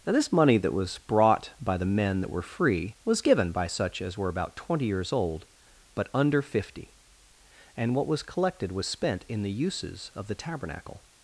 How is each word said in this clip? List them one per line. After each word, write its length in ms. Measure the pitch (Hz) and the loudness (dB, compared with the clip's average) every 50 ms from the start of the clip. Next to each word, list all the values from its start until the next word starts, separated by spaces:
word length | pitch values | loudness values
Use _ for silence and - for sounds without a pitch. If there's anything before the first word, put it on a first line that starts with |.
| _ | _
Now 80 | - 208 | 2 2
this 180 | 294 294 - | 2 2 4
money 260 | - 170 156 143 117 | 4 6 8 8 6
that 160 | 107 95 78 65 | 6 4 2 0
was 240 | 95 95 90 - | 0 -2 -2 -6
brought 540 | - - - 110 107 110 110 104 - - - - - | -10 -4 2 4 6 8 6 6 4 0 -14 -16 -6
by 160 | 131 98 92 | -2 -2 0
the 80 | 90 92 | 0 0
men 360 | 95 101 104 101 98 95 95 | 0 2 2 2 2 0 -2
that 100 | 95 - | -2 -2
were 120 | - - | -4 -6
free, 540 | - - - - 180 139 98 85 80 107 - - _ | -6 -8 -4 0 2 2 2 2 -2 -6 -10 -6 _
was 160 | 220 226 220 | -2 -2 2
given 320 | - 285 262 147 98 87 | 4 4 4 6 4 0
by 180 | 85 92 87 | 0 -2 -2
such 360 | 87 - - 101 90 - - | -2 -2 -2 -2 -2 -2 -6
as 160 | 95 90 87 | -8 -6 -4
were 120 | 104 98 90 | -4 -4 -2
about 280 | 85 90 85 - - | -2 -2 -4 -4 -8
twenty 280 | - - - 170 156 135 | -14 -6 -4 -2 0 0
years 280 | 110 98 92 90 - 143 | 0 0 -2 -2 0 0
old, 320 | 127 95 85 80 80 - _ _ _ - - - - - - _ | 0 0 0 -4 -6 -10 _ _ _ -20 -20 -20 -20 -20 -10 _
but 140 | 107 101 - - | -6 -6 -2 0
under 280 | 131 143 147 143 143 | 2 2 2 2 0
fifty; 560 | 139 - - 110 - - - - - - - - _ _ - _ - - - _ - - - - - - - | -2 0 -2 -2 -2 -2 -12 -16 -16 -16 -20 -20 _ _ -20 _ -20 -20 -20 _ -20 -20 -20 -20 -20 -14 -6
and 180 | - 117 120 127 | -4 -2 0 0
what 140 | 139 - 143 | 0 0 0
was 120 | 156 147 | -2 -4
collected 520 | - - - 175 185 185 - - - 90 90 | -4 -6 -4 -2 -2 -2 -2 -4 -8 -6 -4
was 160 | 95 101 - | -6 -6 -6
spent 360 | - - - 165 101 90 - - | -6 -4 -2 -2 -2 -4 -6 -6
in 140 | 117 107 101 | -6 -4 -4
the 100 | 98 98 | -4 -4
uses 580 | 113 160 196 - - - 87 90 - - - - | -2 -4 -4 -4 -6 -10 -10 -12 -12 -16 -14 -12
of 140 | - 107 | -12 -8
the 80 | 104 104 | -8 -8
tabernacle. 680 | - - 165 165 139 - 80 - 82 - - - - - _ _ _ | -8 -6 -10 -8 -8 -8 -8 -10 -10 -12 -14 -16 -16 -20 _ _ _